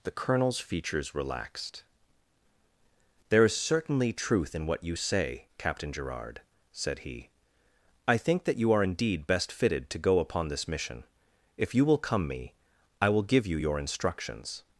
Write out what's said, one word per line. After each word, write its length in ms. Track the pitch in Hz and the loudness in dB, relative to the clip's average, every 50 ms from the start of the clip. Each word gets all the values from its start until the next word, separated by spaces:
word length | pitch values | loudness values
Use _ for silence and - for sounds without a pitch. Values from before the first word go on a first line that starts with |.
| _ | _
The 80 | - | -8
colonel's 480 | - - - - 131 127 127 127 123 - | -8 -6 0 0 2 4 2 2 0 -2
features 540 | - - 87 85 - - - 78 69 - - | -6 -4 -6 -4 -4 -4 -4 -4 -4 -4 -6
relaxed. 720 | 73 69 67 64 62 57 - _ - - - - - _ _ _ _ _ _ _ _ _ _ _ _ _ _ _ _ _ _ _ _ _ _ _ _ _ _ _ _ _ _ | -6 -4 -4 -6 -8 -8 -10 _ -12 -12 -12 -14 -16 _ _ _ _ _ _ _ _ _ _ _ _ _ _ _ _ _ _ _ _ _ _ _ _ _ _ _ _ _ _
"There 160 | 107 110 113 | 6 8 8
is 100 | 107 - | 6 4
certainly 560 | - - - 160 160 - - 147 131 127 117 | 0 0 0 0 0 0 0 0 2 2 0
truth 440 | 107 - - - 120 95 76 - - | -2 -4 0 2 2 2 2 0 -4
in 100 | 80 80 | -6 -2
what 180 | 80 82 - - | -2 -2 -2 -2
you 120 | 85 85 | -6 -4
say, 540 | - - - 104 98 80 64 60 - - _ _ - | -4 -2 0 0 0 0 -2 -6 -10 -14 _ _ -4
Captain 340 | - 85 73 - - 76 | -4 -4 -2 -2 -6 -8
Gerard," 480 | 71 76 67 65 64 60 57 58 - - _ _ _ _ _ _ | -6 -6 -8 -6 -8 -8 -10 -12 -14 -16 _ _ _ _ _ _
said 280 | _ - - 76 69 - | _ -6 -4 -4 -4 -6
he. 300 | - 69 64 58 - _ _ _ _ _ _ _ _ _ _ _ _ _ _ _ _ - | -8 -12 -12 -12 -14 _ _ _ _ _ _ _ _ _ _ _ _ _ _ _ _ 2
"I 80 | 120 | 2
think 280 | 113 - - 170 180 _ | 2 4 2 0 2 _
that 100 | - 135 | -2 0
you 160 | 120 113 113 | 2 4 4
are 100 | 110 104 | 4 4
indeed 460 | 98 95 90 - 117 113 95 78 73 | 4 2 0 0 0 0 0 -2 0
best 260 | - 92 87 - - | 0 0 0 0 -4
fitted 380 | - - 127 104 78 69 67 - | -2 0 0 2 2 0 -4 -6
to 80 | - 80 | -10 0
go 220 | 80 95 95 90 | 2 4 4 4
upon 280 | 80 - - 90 80 76 | 2 2 -2 -2 -2 -2
this 200 | 71 - - - | -4 -6 -4 -4
mission. 360 | 78 76 - - 62 58 - _ _ _ _ _ _ _ _ _ _ | -4 -6 -6 -8 -10 -12 -14 _ _ _ _ _ _ _ _ _ _
If 180 | - 110 - - | -4 -4 0 2
you 100 | 123 139 | 4 6
will 140 | 151 151 143 | 6 4 2
come 300 | - - 120 104 85 69 | 2 -2 0 0 0 -2
me 260 | 65 64 62 - _ _ _ _ _ _ _ _ _ _ | -4 -8 -10 -14 _ _ _ _ _ _ _ _ _ _
I 80 | 101 104 | 2 4
will 140 | 107 107 101 | 4 2 2
give 220 | 104 131 131 110 | 4 2 2 4
you 120 | 92 82 | 2 -2
your 240 | 76 69 76 73 73 | 0 0 0 -2 -2
instructions." 840 | 71 71 - - - 92 - - - - 57 55 - - - - _ _ _ | -4 -6 -6 -2 -2 -2 -2 -2 -10 -10 -10 -10 -12 -14 -14 -14 _ _ _